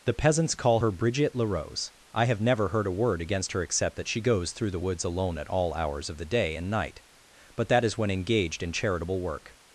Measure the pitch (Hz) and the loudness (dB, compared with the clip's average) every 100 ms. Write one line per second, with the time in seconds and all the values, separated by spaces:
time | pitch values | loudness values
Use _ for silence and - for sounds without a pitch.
0 | - - 151 156 160 - 123 113 110 90 | -2 2 2 4 0 2 4 4 4 2
1 | 117 127 147 123 110 87 - - - - | 0 2 0 0 0 -2 -4 -8 -10 -12
2 | - - 120 104 113 127 98 110 98 92 | -8 0 0 2 2 2 2 0 0 0
3 | 120 85 85 98 92 98 82 - 90 - | 0 0 -2 -2 -2 -4 -2 0 -2 -2
4 | 85 117 113 104 87 - 107 90 92 87 | -6 -2 2 2 0 -2 -2 -2 -2 -2
5 | 92 87 92 82 - 95 87 78 78 73 | -2 -2 -2 -4 -2 0 0 0 -2 -4
6 | 73 78 80 117 90 78 90 107 73 - | -8 -8 -2 0 0 -2 -2 -2 -2 -8
7 | - - - - - - 113 120 113 107 | -20 -20 -20 -20 -12 -4 2 4 4 0
8 | 104 95 90 110 85 - 85 82 110 87 | 0 0 2 2 2 -2 -6 -2 -2 -2
9 | 82 95 90 73 - - - | -2 -2 -4 -6 -12 -20 -20